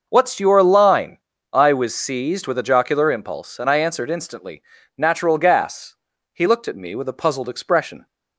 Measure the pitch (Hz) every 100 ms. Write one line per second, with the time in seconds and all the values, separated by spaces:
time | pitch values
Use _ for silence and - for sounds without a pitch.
0 | _ 240 254 - 196 196 185 202 202 147
1 | 80 - _ _ _ 127 147 139 120 -
2 | - 131 135 185 - 123 120 127 123 143
3 | 156 117 104 76 - - 127 147 165 160
4 | 123 170 - 113 90 78 _ _ _ -
5 | 156 165 170 156 175 147 82 - - _
6 | _ _ _ - 175 233 - - 90 107
7 | 131 127 160 135 123 120 - 170 - -
8 | _ _ _